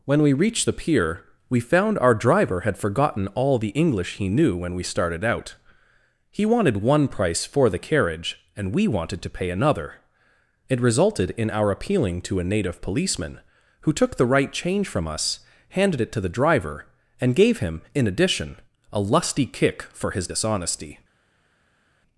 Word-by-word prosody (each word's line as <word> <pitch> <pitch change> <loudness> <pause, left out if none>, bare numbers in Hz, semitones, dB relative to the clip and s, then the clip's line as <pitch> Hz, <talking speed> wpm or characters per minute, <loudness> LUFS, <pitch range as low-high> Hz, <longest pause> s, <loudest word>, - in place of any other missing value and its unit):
When 145 +2 +3
we 145 -2 +6
reached 210 +11 +2
the - - +1
pier, 90 - -1 0.2
we 125 -1 +2
found 180 - +2
our 125 -1 +6
driver 105 -6 +3
had 95 -1 -2
forgotten 105 -1 0
all 130 +5 +1
the 110 -2 -5
English 145 - 0
he 100 -3 -4
knew 115 - +3
when 90 0 -6
we 90 - -5
started 85 -1 -2
out. - - -2 0.8
He 205 - -1
wanted 220 - +3
one 140 +6 +3
price 85 -6 -1
for - - +3
the - - -4
carriage 85 +1 -1 0.2
and 95 -2 -6
we 215 - +2
wanted 100 - -3
to - - -8
pay 95 - -6
another. 90 - 0 0.7
It 130 -1 +1
resulted 125 - +3
in 110 +1 -3
our 105 -1 +1
appealing 95 - -1
to 100 -5 -3
a 90 - -3
native 90 -3 -2
policeman, 175 +8 -3 0.4
who 155 - +1
took 255 - 0
the 135 - +4
right 135 +1 +3
change 195 +2 -1
from 80 - -4
us, 80 0 -2 0.3
handed 190 -5 +1
it 110 - -2
to 115 - -3
the 95 - -3
driver, 85 - +1 0.3
and 125 0 +1
gave 220 +4 +5
him, 80 -1 -5
in 135 -6 +2
addition, 100 - 0 0.4
a 105 - -1
lusty 100 - +1
kick - - -1
for - - -7
his - - -4
dishonesty. 85 -8 -3
115 Hz, 175 wpm, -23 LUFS, 90-150 Hz, 0.8 s, we